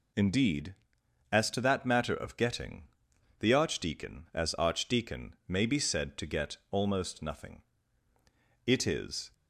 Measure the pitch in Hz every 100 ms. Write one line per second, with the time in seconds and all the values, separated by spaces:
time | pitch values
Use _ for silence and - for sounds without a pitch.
0 | _ - 202 139 123 73 76 - _ _
1 | _ _ _ 107 110 - 127 131 127 120
2 | 120 90 - - 117 - 58 - - _
3 | _ _ _ _ 104 135 160 - 85 71
4 | - 57 78 - 82 - 85 - - 123
5 | - 67 58 - - 92 117 143 - 80
6 | 71 - 80 80 71 - _ 98 101 95
7 | 90 - 76 73 87 82 _ _ _ _
8 | _ _ _ _ _ _ - 127 107 67
9 | 50 - - _